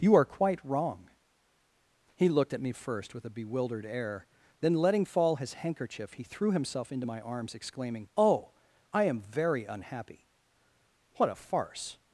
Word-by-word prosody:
"You 205 +3 +9
are - - +10
quite 195 -2 +1
wrong. 140 +2 -2 1.0
He 180 - +6
looked 150 -5 +3
at - - -3
me 130 -1 -2
first 115 -5 -6
with 120 -1 -11
a 115 - -9
bewildered 115 0 -4
air; 105 -5 -5 0.3
then 160 +2 +4
letting 185 +4 +5
fall 165 -2 +4
his 135 -5 -5
handkerchief, 130 - -6
he 125 - -10
threw 210 - 0
himself 135 - -2
into 125 -1 -3
my 115 -2 -5
arms, 115 0 -7
exclaiming, 115 -1 -7
'Oh, 210 0 +5 0.4
I 210 0 +5
am 120 - +1
very 135 +5 0
unhappy!'" 100 -3 -11 0.9
"What - - +4
a - - -6
farce!" - - -4
125 Hz, 165 wpm, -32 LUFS, 115-165 Hz, 1.0 s, are